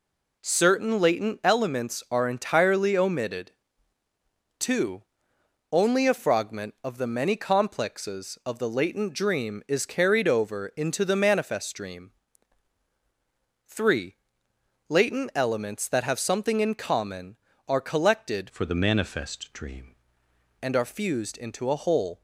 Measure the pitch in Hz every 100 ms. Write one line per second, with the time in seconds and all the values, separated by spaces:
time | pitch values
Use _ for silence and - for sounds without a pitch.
0 | _ _ _ _ - - 175 196 220 220
1 | 170 170 214 - 175 226 208 127 120 -
2 | - 123 123 123 - 160 185 196 196 190
3 | 190 165 107 95 90 _ _ _ _ _
4 | _ _ _ _ _ _ - 247 120 95
5 | _ _ _ _ _ _ _ 160 214 254
6 | 262 247 - 113 107 110 107 _ 131 123
7 | 123 117 156 214 - 196 208 - 107 -
8 | - 95 95 - - 120 120 117 156 196
9 | 208 143 202 165 113 104 - 139 - -
10 | 180 220 180 117 107 104 98 - 156 156
11 | 190 196 202 202 - 101 - - 95 87
12 | 95 _ _ _ _ _ _ _ _ _
13 | _ _ _ _ _ _ _ - 220 135
14 | 90 _ _ _ _ _ _ _ _ 156
15 | 240 262 269 139 123 110 104 104 - 127
16 | 123 131 - 190 226 220 214 214 - 131
17 | 104 92 92 107 _ _ - 135 - 160
18 | 180 220 - 101 95 - 85 87 98 110
19 | 85 80 69 - - - 73 65 64 _
20 | _ _ _ _ _ _ 131 127 120 -
21 | 208 127 104 - 117 - 123 147 - 156
22 | 92 85